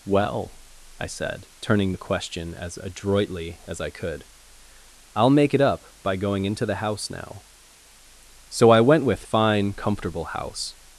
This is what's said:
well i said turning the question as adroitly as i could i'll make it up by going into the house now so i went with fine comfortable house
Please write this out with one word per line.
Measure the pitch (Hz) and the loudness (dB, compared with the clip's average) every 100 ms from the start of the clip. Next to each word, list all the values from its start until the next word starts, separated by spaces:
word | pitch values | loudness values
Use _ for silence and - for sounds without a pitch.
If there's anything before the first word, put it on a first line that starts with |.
well | - 98 104 117 92 - - - - - | 2 2 2 -4 -8 -14 -20 -20 -20 -12
i | |
said | - - - 82 - - | -10 -6 -8 -8 -16 -14
turning | - 104 98 | 0 0 0
the | 90 | -4
question | - 92 - 87 85 | -4 -6 -4 -10 -10
as | 85 87 - | -10 -12 -10
adroitly | 98 90 101 101 104 90 85 85 - | -12 -6 0 0 0 -4 -10 -12 -12
as | 92 | -8
i | 78 | -8
could | - 90 76 - - - - - - - - - 107 | -8 -8 -8 -14 -20 -20 -20 -20 -20 -20 -20 -8 2
i'll | 120 | 6
make | 147 147 | 6 4
it | 135 | 4
up | 139 85 - - | 2 0 -6 -8
by | 98 | -4
going | 98 101 101 | -2 -2 0
into | 98 104 | -2 -2
the | 107 98 | -4 -2
house | 107 104 - | -4 -6 -8
now | - - 104 - - - - - - - - - - - | -12 -14 -16 -20 -20 -20 -20 -20 -20 -20 -20 -20 -20 -12
so | - 117 | 4 8
i | 113 | 8
went | 117 160 | 8 4
with | 131 95 | 4 -2
fine | - 110 110 104 101 | 0 2 2 2 0
comfortable | 98 - 101 98 82 78 | -2 -4 -2 -4 -6 -6
house | - 69 - - - - | -8 -8 -10 -12 -12 -20